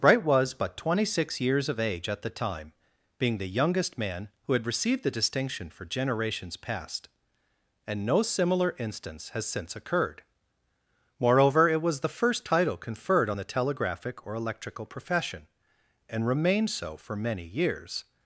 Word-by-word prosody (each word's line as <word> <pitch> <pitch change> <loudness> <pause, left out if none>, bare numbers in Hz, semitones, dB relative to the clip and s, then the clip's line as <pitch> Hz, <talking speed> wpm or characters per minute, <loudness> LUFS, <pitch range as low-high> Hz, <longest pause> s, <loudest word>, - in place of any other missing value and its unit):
Bright 235 - +9
was 130 -3 +4
but - - -4
twenty 175 +6 +2
six 170 -7 0
years 135 +2 +2
of 135 -6 -2
age 100 -6 -1
at 105 - -4
the 115 - -4
time, 85 -10 -5 0.5
being 120 -3 +2
the 100 - -5
youngest 145 - +1
man 105 -1 -4 0.2
who 135 - +1
had 120 -3 +1
received 230 - +1
the - - +1
distinction 115 -3 -1
for 90 - -14
generations 110 -4 -2
past, - - -6 0.8
and 105 -1 -4
no 140 - +4
similar 180 -4 +2
instance 95 -9 -7
has - - -4
since - - -4
occurred. - - -1 1.0
Moreover, 135 +7 +7
it 160 0 +1
was 165 -5 +1
the 160 - -1
first 240 +9 +1
title 165 +1 +3
conferred 115 - +1
on 105 - -2
the 100 - -5
telegraphic 125 0 -3
or 105 - -7
electrical 110 -1 -6
profession, 140 - -3 0.6
and 115 +1 -1
remained 180 - +3
so 80 - -4
for 105 - -8
many 105 -5 -3
years. 85 - -2
125 Hz, 160 wpm, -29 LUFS, 105-160 Hz, 1.0 s, Bright